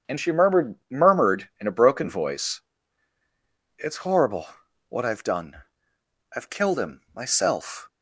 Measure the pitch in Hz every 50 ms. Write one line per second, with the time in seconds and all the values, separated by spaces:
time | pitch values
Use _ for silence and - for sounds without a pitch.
0 | _ - 147 147 - 175 160 165 185 196 190 180 156 117 98 _ _ _ 123 139
1 | 165 190 196 180 127 98 95 98 - _ _ _ 104 104 90 110 117 131 139 -
2 | - 82 - 92 78 71 71 69 - - - - _ _ _ _ _ _ _ _
3 | _ _ _ _ _ _ _ _ _ _ _ _ _ _ _ _ - 156 - -
4 | - 185 190 180 143 110 101 85 78 - - _ _ _ _ _ _ _ - 113
5 | 120 117 110 - - 113 92 87 82 76 69 - - _ _ _ _ _ _ _
6 | _ _ _ _ _ _ - 123 - _ - - 202 196 180 139 98 78 67 65
7 | _ _ _ - 123 - - - 98 - 127 85 - - - - - _ _ _